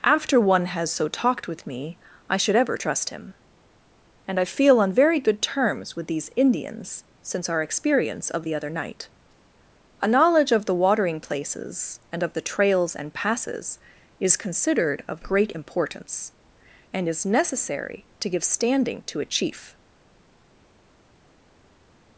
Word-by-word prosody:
After 285 -1 +5
one 190 -5 +4
has 170 -3 -3
so 155 - 0
talked 245 +10 -1
with 165 -1 -9
me 145 +7 -9 0.3
I 190 - +1
should 200 +1 +2
ever 250 +3 +3
trust - - -1
him; - - -14 0.9
and 190 -1 -1
I 185 - +3
feel 270 +5 +6
on 195 -2 +3
very 305 - +5
good 215 -5 0
terms 255 -10 -1
with 165 -1 -7
these 155 -2 -4
Indians 260 -1 0 0.2
since 180 -1 -5
our 165 -1 0
experience 275 - 0
of 165 -1 -5
the 160 -1 -4
other 150 -1 -4
night. 160 -1 -7 0.9
A 200 - +1
knowledge 300 +2 +5
of 220 -2 +3
the 185 - +1
watering 185 -3 +2
places 145 +1 -6
and 170 +1 -6
of 170 - -2
the 160 - -4
trails 190 -4 +2
and 150 0 -10
passes 220 +4 -3 0.4
is 185 -3 +7
considered 175 - 0
of 155 - -9
great 200 +2 +1
importance 160 -3 -5 0.6
and 185 -3 -3
is 165 -1 -1
necessary 260 - -1
to 210 - -2
give 180 -4 -3
standing 250 +1 +1
to - - -5
a - - -4
chief. - - -3
190 Hz, 150 wpm, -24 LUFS, 165-245 Hz, 0.9 s, is